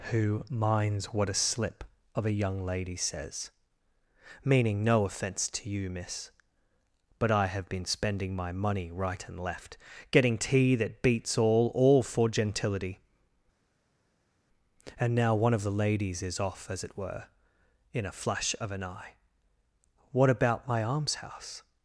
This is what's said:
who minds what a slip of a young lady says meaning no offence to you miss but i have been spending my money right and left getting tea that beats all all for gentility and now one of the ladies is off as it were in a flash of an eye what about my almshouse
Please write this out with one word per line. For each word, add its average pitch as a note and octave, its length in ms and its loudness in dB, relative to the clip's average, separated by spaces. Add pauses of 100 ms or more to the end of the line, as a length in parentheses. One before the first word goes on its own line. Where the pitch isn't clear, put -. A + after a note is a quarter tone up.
who G#2+ 400 0
minds G#2+ 640 0
what G#2 160 2
a G2 40 -6
slip - 500 -2 (320)
of A2 100 -2
a A2 80 2
young F#2+ 300 0
lady F2+ 320 -4
says - 560 -8 (960)
meaning A#2 360 4
no A2+ 240 4
offence - 440 -6
to - 200 -8
you G2+ 200 -2
miss - 420 -10 (880)
but A2+ 120 2
i G2+ 160 4
have F#2 200 -6
been F#2 160 -6
spending G2 500 -2
my F2+ 200 -4
money F#2+ 360 -2
right F2+ 380 -6
and F2+ 100 -12
left F2 400 -8 (320)
getting B2 280 6
tea C3 380 4
that G#2+ 260 -2
beats A#2+ 360 2
all A2+ 380 6
all C3 260 8
for A#2 280 2
gentility G#2 720 -2 (2000)
and A#2+ 160 0
now A#2 180 4
one A2+ 200 4
of G#2 100 0
the G#2 80 -2
ladies G#2 500 0
is F2+ 200 -6
off - 280 -6
as F#2+ 140 -8
it - 140 -12
were - 300 -8 (680)
in A2+ 120 -4
a F2 60 -6
flash - 480 -4
of G#2 140 -6
an G2 100 -6
eye F#2 320 -12 (960)
what C3 180 4
about A#2+ 380 0
my A#2 160 0
almshouse - 800 -6 (220)